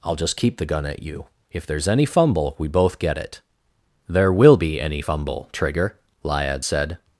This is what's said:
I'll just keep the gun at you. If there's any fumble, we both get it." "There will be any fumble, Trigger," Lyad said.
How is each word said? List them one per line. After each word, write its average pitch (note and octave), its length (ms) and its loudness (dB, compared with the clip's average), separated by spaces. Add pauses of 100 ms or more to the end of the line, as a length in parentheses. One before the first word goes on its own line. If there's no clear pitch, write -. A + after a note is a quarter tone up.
I'll E2+ 120 -2
just D#2+ 220 -4
keep - 200 0
the - 80 -4
gun D2+ 200 -2
at C#2 180 -8
you. D2+ 240 -12 (240)
If E2+ 140 -8
there's D2+ 220 -4
any B2 180 4
fumble, G#2+ 520 2
we D#2 100 -4
both F2+ 320 2
get D#2 180 -2
it." - 240 -12 (680)
"There F#2 240 2
will A#2+ 260 8
be D#2 240 -2
any D2 200 -4
fumble, D2 540 -4
Trigger," E2 440 -4 (260)
Lyad C#2+ 420 -4
said. D2+ 360 -4 (220)